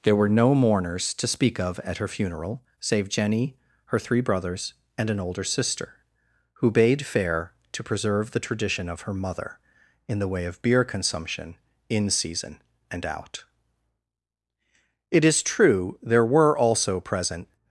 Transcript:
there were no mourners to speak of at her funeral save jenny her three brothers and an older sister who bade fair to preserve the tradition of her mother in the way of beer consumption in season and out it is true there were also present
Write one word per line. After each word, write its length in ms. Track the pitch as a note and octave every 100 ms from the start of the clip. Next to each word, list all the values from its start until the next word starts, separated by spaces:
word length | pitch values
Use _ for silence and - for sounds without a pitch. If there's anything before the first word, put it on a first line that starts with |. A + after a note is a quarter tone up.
there 120 | G#2+
were 140 | G#2 G#2
no 260 | A2 B2
mourners 580 | C#3 A#2 G2+ F2 F2+ -
to 120 | - -
speak 320 | - A#2+ -
of 200 | F2+ F2+
at 160 | - E2+
her 100 | G2+
funeral 560 | - G2 D#2+ E2+ B2+ _ _
save 300 | - G#2+ G2
jenny 460 | - G#2 A2 C3+ - _ _
her 140 | _ A#2
three 220 | - A#2+
brothers 520 | A#2+ F#2+ F2+ F2+ - _ _ -
and 120 | A2
an 100 | G2+
older 240 | F2+ G2
sister 520 | F#2+ - B2+ - - _ _ _ _ _ _
who 180 | _ A#2+
bade 340 | A2+ A2+ C#3+
fair 480 | C#3 A2 F2+ E2 E2+ _ _
to 100 | -
preserve 480 | - G#2 A2 G2+ G#2+
the 80 | A#2
tradition 500 | - A2 G2+ - F2
of 120 | E2+
her 120 | -
mother 460 | G2 F#2+ - - - _ _ _ _ -
in 120 | G2+
the 80 | G2
way 180 | F#2
of 160 | F2 F2
beer 220 | A2+ B2
consumption 720 | B2 G2 - E2+ E2 - D#2+ E2+ _ _ _
in 200 | A2 G2+
season 520 | - - E2+ - D2 _ _ _
and 160 | F2+
out 380 | E2 D#2 - - - _ _ _ _ _ _ _ _ _ _ _ _ _ _ _ _
it 140 | F3
is 180 | D#3 D#3
true 560 | - - F#3+ G2 F#2 -
there 240 | - A#2
were 320 | A#2 D3+ D3+ D3
also 420 | A#2 A2+ - F#2
present 520 | - G2 F2+ F2 F2+ _ _